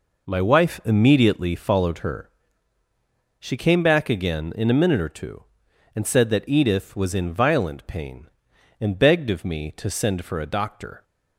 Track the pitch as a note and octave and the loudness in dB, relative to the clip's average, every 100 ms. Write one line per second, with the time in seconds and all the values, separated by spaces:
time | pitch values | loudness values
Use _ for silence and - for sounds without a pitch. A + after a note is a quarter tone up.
0 | _ _ - F#2 F#2+ D3 F3 - A2+ G#2+ | _ _ -6 -2 2 2 2 -2 0 4
1 | A#2 D3 A2 - F2 E2+ - G2 F2 E2 | 6 6 6 2 -4 -4 0 2 0 -2
2 | F#2 A#1 - _ _ _ _ _ _ _ | -8 -8 -14 _ _ _ _ _ _ _
3 | _ _ _ _ - C3 E3 F3 E3 D3+ | _ _ _ _ -10 -4 0 2 4 2
4 | - G#2 F2+ D#2+ D#2 G2 A2+ C3 F3+ B2 | 0 -2 -2 -4 -6 -2 2 4 2 2
5 | D#2+ - - G1+ _ _ _ _ _ A2 | -2 -8 -14 -14 _ _ _ _ _ -8
6 | G#2+ C3 A2+ G#2 - D3 B2+ F#2+ - G2+ | 0 2 2 0 0 2 2 0 -4 -6
7 | F#2+ F#2+ F2 E2 C3 D#3 E2+ C#2 - E2 | -4 -2 -4 -2 0 0 -2 -8 -10 -10
8 | C#2 B1+ E2+ _ _ _ _ _ G#2+ F#2+ | -10 -14 -20 _ _ _ _ _ -4 2
9 | C#3 F3 C3 F2+ F#2+ D#2 D2+ - G#2 - | 2 2 -2 -4 -4 -6 -8 -8 -8 -4
10 | A2+ F#2 - E2 D2 G2+ G#2+ _ - - | -2 -4 -6 -8 -4 -4 -6 _ -16 -16
11 | _ _ _ | _ _ _